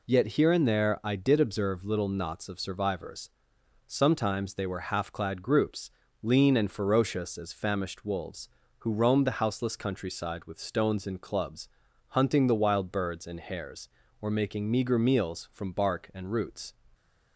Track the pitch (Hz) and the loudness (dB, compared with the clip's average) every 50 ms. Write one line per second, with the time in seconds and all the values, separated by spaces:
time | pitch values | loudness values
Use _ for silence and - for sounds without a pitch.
0 | _ - 123 123 110 104 - - 151 160 175 175 151 120 110 107 107 107 104 - | _ 4 4 4 4 2 2 4 4 4 6 4 4 4 4 4 2 2 0 0
1 | - 104 104 95 92 131 143 151 147 113 101 113 101 98 95 90 95 101 107 104 | -2 -4 -4 -2 2 2 4 4 4 2 2 -2 0 -2 -2 -4 -2 -2 0 0
2 | 101 98 98 98 90 80 80 - - - 90 - - 98 92 92 98 98 95 87 | 2 0 0 -2 -2 -4 -6 -8 -10 -14 -10 -8 -8 -8 -4 -2 -2 -2 -2 -2
3 | 80 76 - - - - _ _ _ _ _ _ _ _ _ _ _ _ - - | -8 -12 -12 -14 -16 -16 _ _ _ _ _ _ _ _ _ _ _ _ 0 2
4 | 139 151 165 - 117 101 95 98 101 98 - - 95 92 90 87 - - 104 101 | 4 4 4 4 2 0 2 0 -2 -4 -2 -4 -4 -2 -4 -6 -4 -2 -2 -2
5 | 101 - - - 104 95 98 92 92 110 143 147 98 - - - - - _ _ | -2 -4 -4 -4 -4 -4 -4 -6 0 4 4 4 4 2 -4 -14 -14 -16 _ _
6 | _ _ _ _ - 110 123 135 139 139 135 117 107 98 - - 101 98 104 117 | _ _ _ _ 0 4 4 6 6 6 6 4 2 0 -2 -2 0 4 4 4
7 | 113 - - 95 87 - - 87 82 - - - - 107 104 98 95 92 - - | 2 2 -2 -6 -6 -6 -8 -10 -10 -10 -8 -4 -2 -2 0 -2 -2 -4 -8 -10
8 | - 104 98 90 78 80 - - - _ _ _ _ _ _ _ - 113 107 104 | -6 -4 -4 -4 -4 -8 -10 -14 -16 _ _ _ _ _ _ _ -4 -2 0 2
9 | 117 120 131 143 135 127 117 - 113 110 - - 120 110 - - - 104 95 - | 4 4 4 4 4 2 0 0 -2 -2 0 -2 -6 -6 -6 -4 -6 -6 -6 -4
10 | - 92 - - 85 85 85 82 - - 82 - - - - 117 110 110 107 101 | -8 -10 -8 -6 -6 -6 -6 -8 -10 -14 -14 -14 -14 -6 -2 0 2 2 0 0
11 | - 101 95 90 - - 107 98 85 71 85 - - - _ _ _ _ _ _ | -2 -6 -8 -8 -8 -4 -2 -2 -2 -4 -8 -14 -16 -18 _ _ _ _ _ _
12 | _ _ - 131 135 131 - 147 131 123 117 107 107 104 101 101 95 87 - 98 | _ _ 0 0 2 4 4 2 4 4 4 4 4 2 2 2 0 -2 -4 -4
13 | 92 87 85 80 - 85 85 82 - - 95 87 76 67 71 - - _ _ _ | -2 -2 -6 -8 -10 -10 -10 -12 -10 -8 -8 -8 -8 -10 -14 -16 -18 _ _ _
14 | _ _ _ _ - 107 107 107 104 98 - 104 104 107 117 127 127 123 127 113 | _ _ _ _ -4 -2 0 0 -2 -2 -2 -4 -2 0 0 0 2 2 2 4
15 | 113 127 135 120 92 82 87 - - _ _ - 104 95 87 - 101 98 90 85 | 4 4 4 4 2 0 -4 -10 -14 _ _ -8 -8 -6 -2 0 0 0 0 -2
16 | - - - 95 92 92 110 113 92 - - - - - _ _ _ - - _ | -6 -12 -12 -10 -6 -4 -2 -2 -2 -4 -8 -14 -14 -14 _ _ _ -20 -20 _
17 | _ _ _ _ _ _ _ | _ _ _ _ _ _ _